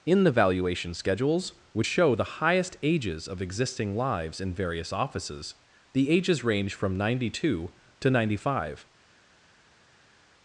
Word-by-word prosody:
In 185 +5 +5
the 170 - +7
valuation 90 -5 +2
schedules, 155 - -1
which 110 +2 0
show - - +4
the - - -3
highest 180 +3 +2
ages 120 - 0
of 95 -1 -9
existing 110 +2 -3
lives 95 -11 -2
in 95 -1 -5
various 85 -3 -4
offices, 75 0 -5 0.4
the 135 +3 +2
ages 175 -5 +3
range 100 -4 0
from 95 -3 -2
ninety 110 +3 0
two - - -2 0.3
to 135 - +4
ninety 110 -4 +3
five. 130 +4 -3
110 Hz, 140 wpm, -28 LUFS, 95-140 Hz, 0.4 s, the